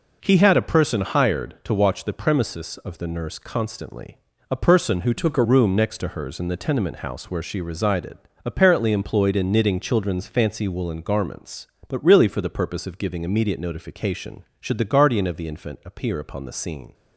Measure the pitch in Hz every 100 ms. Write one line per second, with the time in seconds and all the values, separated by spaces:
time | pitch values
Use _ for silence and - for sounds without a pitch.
0 | _ _ - 190 196 151 - 160 151 107
1 | 95 147 123 76 60 - - 101 101 -
2 | - - - 151 113 85 78 - 95 87
3 | 85 82 80 - - 120 110 - 78 55
4 | - - _ _ _ 131 - 175 - 90
5 | 107 117 165 143 113 131 107 98 110 -
6 | 87 80 69 - 90 90 - 139 90 -
7 | 69 62 - 87 - 98 85 82 104 95
8 | - - _ _ - - 190 156 113 104
9 | 95 107 98 98 92 107 107 92 - 117
10 | 98 92 - - 110 - 101 90 87 80
11 | 80 104 85 - - - - _ - 131
12 | 156 190 107 - 85 - 90 87 - 82
13 | 95 85 85 107 107 90 85 80 - -
14 | 104 92 - 52 _ _ - 110 104 143
15 | 147 113 92 82 80 76 78 73 - -
16 | 120 82 73 71 65 - 92 73 60 _
17 | _